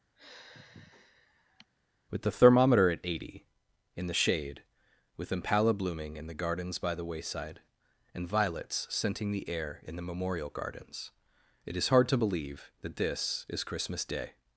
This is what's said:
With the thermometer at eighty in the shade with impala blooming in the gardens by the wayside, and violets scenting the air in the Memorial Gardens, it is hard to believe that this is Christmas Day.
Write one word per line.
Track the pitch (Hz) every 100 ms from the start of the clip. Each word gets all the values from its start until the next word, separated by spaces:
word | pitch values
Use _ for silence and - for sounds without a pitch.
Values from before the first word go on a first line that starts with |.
| _ _ - - - - - - - - _ _ _ _ _ _ _ _ _ _ _
With | 101
the | 107
thermometer | - 123 123 131 117 92
at | 82
eighty | 90 82 - - _ _ _ _ _
in | - 90
the |
shade | 82 - 87 71 71 _ _ _ _ _
with | - 85
impala | 92 - 104 110
blooming | 101 92 82 78 78
in |
the | 80
gardens | 78 85 85 90 -
by | 90
the | 85
wayside, | 85 80 - 85 78 80 _ _ _ _ _
and | 87 87
violets | 107 101 80 - - -
scenting | - 104 101 104
the | 101 -
air | 85 76 -
in | - 85
the |
Memorial | 87 90 92 87 73
Gardens, | - - - - - - _ _ _ _ _ -
it | 90
is | -
hard | 131 120
to | 127
believe | 107 90 71 71 - _
that | 82 -
this | 87 73 - - -
is | 87
Christmas | - 87 - 87 -
Day. | 73 60 _ _